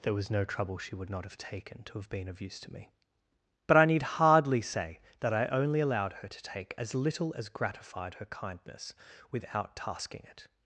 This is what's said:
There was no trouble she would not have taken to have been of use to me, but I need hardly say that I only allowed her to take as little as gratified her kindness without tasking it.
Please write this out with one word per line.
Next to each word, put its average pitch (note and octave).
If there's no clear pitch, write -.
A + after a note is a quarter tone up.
There A2
was G2+
no G2+
trouble F#2+
she -
would F#2+
not F#2+
have F#2+
taken -
to -
have G2+
been F#2+
of F#2
use F#2+
to -
me, -
but D#3
I D#3+
need D#3+
hardly D3+
say E2+
that A#2
I A2
only D3
allowed A2+
her -
to -
take -
as A#2
little D3+
as A2
gratified -
her G2+
kindness -
without A2
tasking -
it. -